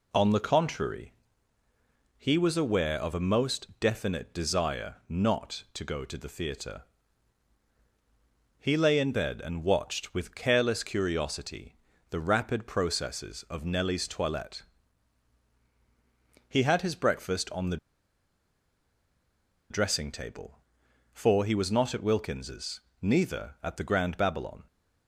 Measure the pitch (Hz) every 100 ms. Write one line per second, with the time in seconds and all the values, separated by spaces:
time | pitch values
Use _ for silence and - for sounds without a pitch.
0 | _ - 104 104 - 147 165 - 67 53
1 | - _ _ _ _ _ _ _ _ _
2 | _ _ - 156 175 160 139 101 78 76
3 | 82 85 92 107 135 - - - 110 107
4 | 104 82 60 87 80 90 80 65 53 -
5 | - 87 110 95 - - - - - 73
6 | 65 73 71 - 80 67 - 50 - _
7 | _ _ _ _ _ _ _ _ _ _
8 | _ _ _ _ _ _ 135 151 156 147
9 | 139 120 73 58 - 85 85 90 - -
10 | - 90 85 - 131 123 120 110 - 104
11 | 95 82 76 - - - - _ _ _
12 | _ 87 80 110 120 117 107 - 87 -
13 | 62 - 50 - - 82 80 90 92 92
14 | - - 82 76 - - - _ _ _
15 | _ _ _ _ _ _ _ _ _ _
16 | _ _ _ _ _ 135 127 170 185 147
17 | 117 - - 92 - 92 90 87 _ _
18 | _ _ _ _ _ _ _ _ _ _
19 | _ _ _ _ _ _ _ - 101 -
20 | 73 - 60 - - - _ _ _ _
21 | _ - 117 101 101 104 92 113 127 -
22 | 107 107 - 67 65 65 - - _ _
23 | 92 147 180 78 53 - 82 - 85 98
24 | 90 82 95 80 60 - - _ _ _